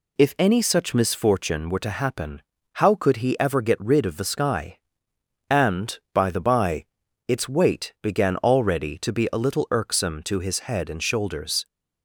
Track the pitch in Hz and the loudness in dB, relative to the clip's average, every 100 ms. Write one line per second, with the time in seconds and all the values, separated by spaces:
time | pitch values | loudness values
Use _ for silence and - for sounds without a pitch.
0 | _ - 139 - 190 240 214 175 - 123 | _ 2 2 4 2 2 2 0 0 0
1 | 113 - 110 98 - 78 82 92 110 95 | 0 2 2 2 0 -4 -4 -4 -4 -4
2 | 135 - 76 71 _ _ _ - 185 214 | -6 -6 -10 -10 _ _ _ 2 4 6
3 | 147 117 127 - 139 135 110 104 104 147 | 2 2 0 0 0 0 0 0 2 2
4 | 117 78 98 - 143 98 80 - _ _ | 2 -4 -6 -2 -2 -2 -6 -18 _ _
5 | _ _ _ _ _ 143 123 90 107 - | _ _ _ _ _ 2 2 0 -6 -10
6 | _ - 95 90 98 123 95 80 - _ | _ 0 2 0 2 2 2 -2 -8 _
7 | _ _ - 120 - 143 165 80 - _ | _ _ -4 -4 -2 2 2 2 -10 _
8 | 107 95 95 90 120 131 104 82 76 76 | -4 0 0 2 2 4 2 0 -4 -6
9 | - 107 113 113 131 - - 117 - - | -6 -2 -2 0 -2 -2 -2 -2 -2 -4
10 | 92 78 - 98 92 - - 107 80 80 | -4 -6 -4 -4 -2 -6 -4 -6 -4 -6
11 | - 117 101 76 - - - _ _ _ | -4 -4 -4 -6 -6 -6 -6 _ _ _